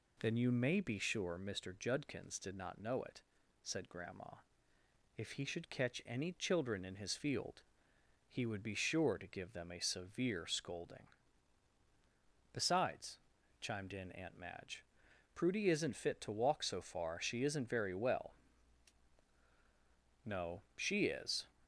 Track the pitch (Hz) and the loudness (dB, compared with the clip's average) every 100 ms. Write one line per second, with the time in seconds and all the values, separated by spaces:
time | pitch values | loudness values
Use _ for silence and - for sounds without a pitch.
0 | _ _ 113 113 123 123 127 196 180 101 | _ _ 2 4 4 6 4 2 2 0
1 | - 113 90 87 98 98 92 90 - 139 | 0 0 0 -2 -4 -4 -6 -4 0 0
2 | - 92 - - 98 95 90 - 107 127 | -2 -10 -8 -6 -6 -4 -6 -4 -2 -2
3 | - - _ _ _ _ - 101 92 87 | -2 -12 _ _ _ _ -6 -6 -6 -8
4 | 85 98 - - _ _ _ _ _ _ | -8 -8 -12 -14 _ _ _ _ _ _
5 | _ - 110 - 139 170 170 - 123 - | _ -10 -8 -4 -4 -4 -4 2 2 0
6 | - 117 165 175 - 180 123 98 92 98 | -6 -2 -2 -2 2 4 4 0 -2 -6
7 | 98 - 147 123 - - - _ _ _ | -4 -2 2 0 -2 -10 -20 _ _ _
8 | _ _ _ - 120 104 110 104 - 160 | _ _ _ -2 0 0 -2 0 4 6
9 | 147 90 95 98 90 87 85 87 - - | 4 4 -4 -6 -4 -6 -6 -2 -2 -2
10 | 90 113 127 90 82 - - 87 85 - | -6 0 0 0 0 -4 -2 -6 -6 -12
11 | - - _ _ _ _ _ _ _ _ | -18 -20 _ _ _ _ _ _ _ _
12 | _ _ _ _ _ - - 180 143 71 | _ _ _ _ _ 0 4 6 4 0
13 | - - _ _ _ _ - 104 95 98 | -12 -12 _ _ _ _ -4 -4 -4 -6
14 | 92 - 90 - 87 85 - - - _ | -8 -8 -10 -8 -10 -10 -10 -12 -14 _
15 | - - _ - 170 202 202 156 156 104 | -20 -20 _ 2 4 6 4 4 2 0
16 | - - - 104 127 151 - 92 - 92 | 0 0 -4 4 4 4 0 -2 -4 -2
17 | 82 85 - 117 139 151 117 120 101 90 | -2 -2 -2 2 2 2 0 2 2 2
18 | 123 101 - - - - - - - _ | 2 2 -2 -14 -20 -20 -20 -20 -20 _
19 | - - _ _ _ - - _ _ _ | -20 -20 _ _ _ -20 -20 _ _ _
20 | _ _ 110 95 85 90 - - - 202 | _ _ -4 -2 -2 -4 -10 -4 0 4
21 | 123 71 - - - _ | 2 2 -2 -4 -4 _